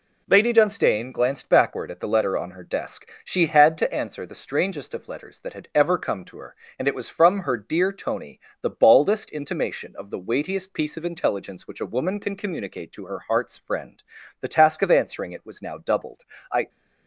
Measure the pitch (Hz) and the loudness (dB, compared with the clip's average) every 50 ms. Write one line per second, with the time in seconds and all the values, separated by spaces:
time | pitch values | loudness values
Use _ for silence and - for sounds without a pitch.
0 | _ _ _ _ _ - 180 202 214 240 226 226 214 202 - - 160 127 110 107 | _ _ _ _ _ 2 2 4 4 4 4 4 4 4 2 2 2 2 2 0
1 | 120 131 - 120 120 127 139 - - _ 180 147 120 - - 98 82 80 87 _ | -4 -6 -2 0 0 0 0 -6 0 _ 4 4 4 4 -2 -8 -8 -8 -8 _
2 | - 104 107 - 92 98 95 76 80 92 90 92 90 _ 107 90 71 - - - | -4 0 2 2 2 2 -2 -2 -4 -6 -10 -16 -8 _ -4 -4 -4 -6 -14 -16
3 | - - - - _ - - 185 165 156 - 151 147 160 160 - 226 - - 151 | -16 -18 -20 -20 _ -6 0 0 0 4 8 8 8 8 6 0 -4 -2 -2 -4
4 | 120 107 - - 92 85 - - - - 135 147 180 196 180 151 127 - - 110 | -6 -6 -8 -10 -10 -10 -12 -16 -12 -4 -2 -2 -2 -2 -4 -8 -8 -8 -10 -10
5 | _ - 82 80 - 78 - - _ 92 - 101 90 _ _ 147 147 151 180 165 | _ -10 -12 -12 -12 -16 -20 -12 _ -10 -10 -10 -16 _ _ 2 2 2 0 -2
6 | - - 113 95 87 - - 76 67 60 _ _ - - - - 131 139 - 131 | -2 -4 -6 -6 -8 -14 -14 -14 -16 -16 _ _ -20 -20 -10 -4 -2 -2 -2 -2
7 | 117 - - - 165 180 202 202 160 147 127 110 101 _ 151 170 180 196 196 190 | -10 -10 2 4 6 6 6 2 -2 -2 -4 -4 -4 _ 0 0 0 0 -2 -4
8 | - 135 110 98 80 71 67 _ _ - _ _ - 113 - _ - 113 117 131 | -6 -4 -4 -4 -6 -12 -16 _ _ -20 _ _ -6 -6 2 _ 8 8 10 8
9 | 147 - 220 - - - - 151 143 - 180 156 123 101 - - - - - - | 6 4 0 -2 -4 -8 -8 -8 -6 -6 -4 -2 -2 -4 -4 -8 -12 -12 -12 -14
10 | 101 101 110 98 92 104 120 139 147 - 196 190 - _ _ - 151 151 - 156 | -8 -8 -8 -6 -2 0 0 0 0 -2 -4 -6 -6 _ _ -4 -4 -4 -4 -6
11 | 151 175 175 - - 123 104 98 90 - 95 90 - - 98 - 110 92 101 127 | -6 -6 -6 -2 -2 0 0 -2 -8 -10 -14 -12 -12 -14 -8 -8 -8 -4 -2 -2
12 | 147 180 202 202 - 208 202 190 - 196 170 127 104 92 - 92 85 - - - | -2 -2 -4 -4 -6 -6 -6 -6 -8 -6 -6 -6 -8 -8 -8 -10 -12 -12 -12 -14
13 | 95 87 98 92 - - 113 117 120 - - - _ _ 104 82 71 - _ _ | -10 -8 -10 -10 -4 0 0 0 0 -2 -14 -18 _ _ -4 -4 -4 -10 _ _
14 | _ _ - - - - _ _ - 127 - - 156 156 - - 196 170 170 143 | _ _ -20 -20 -20 -20 _ _ -8 -2 6 6 6 6 6 -2 2 4 4 2
15 | 117 - - - 98 90 87 82 _ 107 101 - 98 87 78 80 82 - 107 101 | 2 0 -6 -8 -8 -8 -8 -12 _ -14 -14 -10 -10 -10 -10 -8 -2 0 0 0
16 | - 64 58 _ _ _ - - - - - 123 113 - _ _ _ _ _ _ | 0 -8 -16 _ _ _ -20 -20 -12 -4 -4 -4 -4 -4 _ _ _ _ _ _
17 | _ | _